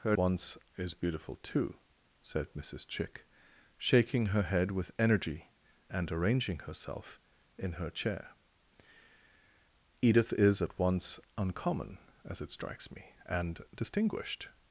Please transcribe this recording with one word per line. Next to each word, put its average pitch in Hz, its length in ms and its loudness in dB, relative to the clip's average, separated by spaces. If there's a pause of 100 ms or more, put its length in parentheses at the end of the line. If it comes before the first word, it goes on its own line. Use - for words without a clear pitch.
Her 107 140 4
once 92 440 2 (180)
is 90 180 -6
beautiful 80 500 -4
too," - 320 -2 (460)
said 76 340 -4
Missus - 280 -8
Chick, - 400 -8 (540)
shaking 120 480 4
her 101 160 2
head 92 300 2
with 92 260 -4
energy, 104 520 2 (380)
and 87 220 -4
arranging 90 480 0
herself - 640 -10 (360)
in 90 180 -4
her 82 140 -4
chair; - 420 -4 (1700)
"Edith 113 300 6
is 101 280 6
at 82 160 -2
once 92 440 2 (180)
uncommon, 98 600 -4 (240)
as - 160 -10
it 73 100 -8
strikes - 400 -10
me, - 240 -18 (120)
and 87 340 -2 (160)
distinguished. - 720 -2 (240)